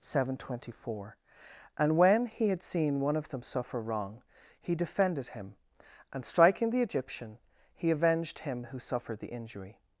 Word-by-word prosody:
Seven 130 -2 +1
twenty 120 -3 -9
four. 105 -2 -8 0.6
And 150 +1 +3
when 195 +8 +7
he 220 -2 0
had 185 -2 -2
seen 150 -5 +1
one 145 +2 +1
of 155 0 -3
them 130 -4 -7
suffer 125 -1 -3
wrong, 110 0 -5 0.4
he 175 - -2
defended 170 -5 0
him: 100 -4 -12 0.6
and 135 -2 -6
striking 190 +7 +6
the 250 +1 +2
Egyptian, 125 - -3 0.4
he 165 - 0
avenged 165 +1 +2
him 130 -6 -6
who 130 +2 -10
suffered 120 -3 -4
the - - -10
injury. 115 -4 -11
135 Hz, 160 wpm, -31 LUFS, 120-170 Hz, 0.6 s, when